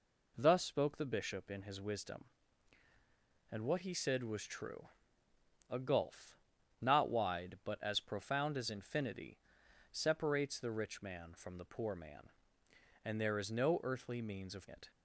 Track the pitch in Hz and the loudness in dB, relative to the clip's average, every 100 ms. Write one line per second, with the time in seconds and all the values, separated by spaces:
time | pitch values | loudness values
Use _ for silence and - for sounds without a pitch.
0 | _ _ _ - 139 180 - - 147 - | _ _ _ 4 8 8 4 2 2 0
1 | 143 110 - 98 - 101 98 98 101 104 | -2 -2 -2 -6 -6 -8 -6 -6 -4 -4
2 | - - - _ _ _ _ - - - | -6 -12 -14 _ _ _ _ -20 -20 -20
3 | _ _ _ _ _ 110 113 180 185 175 | _ _ _ _ _ -4 0 0 0 -2
4 | 143 131 117 107 - - - - - - | 2 2 0 -4 -4 -8 -8 -8 -14 -20
5 | _ _ _ _ _ _ _ 127 131 127 | _ _ _ _ _ _ _ -4 4 4
6 | 82 - - - _ _ _ _ 120 147 | 4 -8 -20 -20 _ _ _ _ 6 6
7 | 117 117 98 87 92 95 - 104 107 104 | 6 4 4 0 -4 -8 -4 -2 0 -2
8 | - 104 - 139 151 139 117 104 - 151 | -2 -6 -2 0 0 0 -2 -6 -2 -2
9 | 127 - - - _ - - - - - | 0 -4 -10 -14 _ -20 -20 -20 -12 -2
10 | 156 156 156 143 143 - 120 110 107 - | 0 2 2 2 2 -2 -2 -2 -2 -4
11 | 98 90 85 85 90 90 87 - 110 92 | -8 -8 -10 -12 -10 -10 -8 -4 -2 -2
12 | 76 73 - _ _ _ _ - - - | -8 -14 -18 _ _ _ _ -20 -20 -10
13 | 110 110 107 104 101 113 139 131 127 127 | -4 2 2 2 0 2 2 2 0 -4
14 | - 120 110 98 95 98 - - - _ | -4 -4 -4 -6 -6 -10 -12 -16 -16 _